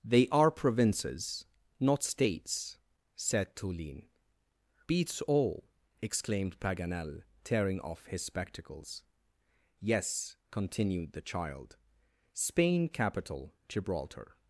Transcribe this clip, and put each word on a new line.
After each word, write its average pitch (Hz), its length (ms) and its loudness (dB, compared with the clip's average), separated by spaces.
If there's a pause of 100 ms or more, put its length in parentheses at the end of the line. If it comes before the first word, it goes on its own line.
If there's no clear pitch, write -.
"They 120 260 8
are 151 200 6
provinces, 113 960 2 (340)
not 139 220 2
states," - 800 -2 (380)
said - 400 -2
Toline. 82 500 -8 (800)
"Beats 170 340 0
all!" 143 480 2 (320)
exclaimed 101 580 -2
Paganel, 87 640 -4 (200)
tearing 98 380 0
off - 260 -10
his - 180 -6
spectacles. - 760 -10 (760)
"Yes," - 580 -2 (120)
continued 95 640 -2
the - 80 -10
child. 71 560 -8 (560)
"Spain 170 560 2
capital, 92 640 -4 (160)
Gibraltar." 85 680 -6 (140)